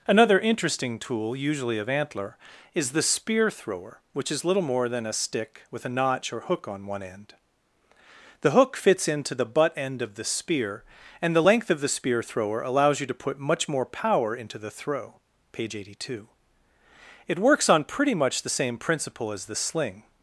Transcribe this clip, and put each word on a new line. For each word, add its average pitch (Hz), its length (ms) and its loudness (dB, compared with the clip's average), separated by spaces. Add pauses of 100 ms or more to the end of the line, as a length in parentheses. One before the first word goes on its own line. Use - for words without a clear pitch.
Another 208 320 8
interesting 170 580 -2
tool, 113 380 -4
usually 135 420 -2
of 104 100 -4
antler, 131 500 -4 (360)
is 135 180 -2
the 151 120 0
spear 220 480 0
thrower, 98 480 -10 (140)
which 139 180 -4
is 147 140 -4
little 190 180 2
more 127 260 0
than 120 160 -4
a 110 80 -4
stick - 560 -6
with 117 160 -12
a 131 40 -4
notch 127 440 0
or 117 80 -8
hook - 260 -4
on 98 200 -10
one 101 160 -8
end. 95 320 -18 (1040)
The 151 100 4
hook 262 240 6
fits - 320 4
into 147 280 -4
the 123 100 0
butt 156 320 2
end 135 240 -6
of 104 140 -8
the 107 80 -10
spear, 113 600 -4 (380)
and 170 140 0
the 165 80 6
length 214 280 4
of 156 120 2
the 139 80 -2
spear 120 340 0
thrower 110 380 -2
allows 139 400 2
you 139 60 -6
to 123 80 -4
put 139 240 -6
much 147 280 0
more 135 180 -2
power 151 480 0
into 117 240 -10
the 104 140 -8
throw 120 480 -8 (320)
(page 113 240 -6
eighty 101 300 -12
two). 110 240 -10 (1000)
It 160 100 -2
works 254 320 4
on 160 140 8
pretty 277 320 0
much 139 280 0
the - 60 -6
same 123 280 -2
principle 127 560 -4
as 98 140 -8
the 107 100 -6
sling. 110 480 -4 (180)